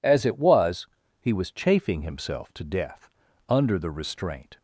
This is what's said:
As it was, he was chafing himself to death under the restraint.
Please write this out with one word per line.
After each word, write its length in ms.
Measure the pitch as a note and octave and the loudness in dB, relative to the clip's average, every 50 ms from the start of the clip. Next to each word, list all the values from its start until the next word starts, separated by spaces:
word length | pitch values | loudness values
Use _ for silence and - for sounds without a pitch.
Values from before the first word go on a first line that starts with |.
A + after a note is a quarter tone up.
| - | 6
As 220 | C3+ C#3+ C3+ - | 6 4 4 4
it 140 | B2 - C#3 | 0 -2 2
was, 480 | C#3+ F#3 E3 A2 E2+ E2+ F2+ - - _ _ _ _ _ _ _ | 4 6 6 6 4 2 -2 -4 -12 _ _ _ _ _ _ _
he 140 | _ B2 A2 | _ -2 -2
was 180 | F#2 F#2 - | -2 -4 -6
chafing 500 | _ - - F3+ G3 F#3+ - - F2+ D#2 | _ -4 0 2 2 2 2 -2 -4 -4
himself 520 | D2+ D#2 C#2+ C#2 - - D2 B1 - _ _ | -6 -8 -10 -10 -8 -8 -8 -8 -10 _ _
to 80 | - D#2+ | -14 -10
death 460 | D2 D#2 F#2 D#2+ C2 - _ - _ _ _ _ _ _ _ _ | -6 -4 -4 -4 -6 -10 _ -20 _ _ _ _ _ _ _ _
under 300 | - B2 C3+ C#3+ A#2+ G#2 | -2 0 2 2 2 0
the 140 | F2+ D2+ E2 | 0 -2 -6
restraint. 680 | D2 D2+ D2+ - - - G2 E2+ D2 C2+ C2 _ - _ | -6 -6 -10 -10 -8 -8 -8 -8 -8 -10 -14 _ -20 _